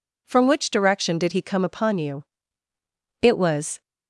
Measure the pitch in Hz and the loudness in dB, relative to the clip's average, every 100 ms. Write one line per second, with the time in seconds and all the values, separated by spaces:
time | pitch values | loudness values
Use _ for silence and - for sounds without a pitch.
0 | _ _ _ 254 254 311 - 220 196 202 | _ _ _ 2 4 2 0 0 2 0
1 | - 165 175 185 - 190 180 - 220 196 | -2 -2 0 -2 -4 -4 -4 -2 -2 -2
2 | 147 143 - _ _ _ _ _ _ _ | -4 -8 -14 _ _ _ _ _ _ _
3 | _ _ 233 180 175 147 151 - _ _ | _ _ 0 2 0 0 -6 -12 _ _